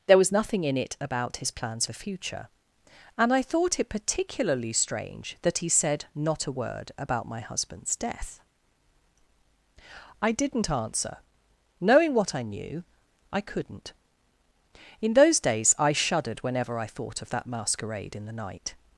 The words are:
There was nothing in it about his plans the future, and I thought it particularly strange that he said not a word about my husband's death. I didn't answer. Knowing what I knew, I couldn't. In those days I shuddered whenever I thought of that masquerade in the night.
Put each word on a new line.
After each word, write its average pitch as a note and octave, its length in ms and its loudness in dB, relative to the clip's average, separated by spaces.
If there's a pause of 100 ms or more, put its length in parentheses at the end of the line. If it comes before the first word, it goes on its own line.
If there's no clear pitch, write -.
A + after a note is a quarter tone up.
There F#3+ 100 12
was F#3+ 140 6
nothing G3+ 320 0
in C#3 140 2
it - 220 -4
about B2 380 -4
his - 140 -6
plans A2+ 340 -4
the A#2 80 -6
future, - 560 -10 (680)
and A#3 160 2
I C4 100 4
thought F4 360 0
it - 100 0
particularly D#3 840 -2
strange G#2 680 -4
that F3 160 2
he E3+ 100 -4
said D3 360 0 (100)
not D3+ 320 -2
a C#3+ 60 -6
word A2 460 -6
about A#2 300 -2
my A2+ 120 -8
husband's - 560 -6
death. - 420 -8 (1800)
I A3 120 2
didn't C4 380 0
answer. - 480 -4 (600)
Knowing C#4 320 6
what G#3+ 220 2
I C3 80 -2
knew, G2+ 420 -8 (480)
I G3+ 80 0
couldn't. - 520 -10 (1080)
In A3 120 0
those D4+ 280 8
days A2+ 380 2
I D3+ 140 6
shuddered C#3 500 0
whenever B2 360 -2
I A2 80 -4
thought A2 360 -8
of - 80 -14
that - 160 -4
masquerade G#2+ 680 -6
in G#2 100 -8
the A2 60 -10
night. G2 420 -10 (220)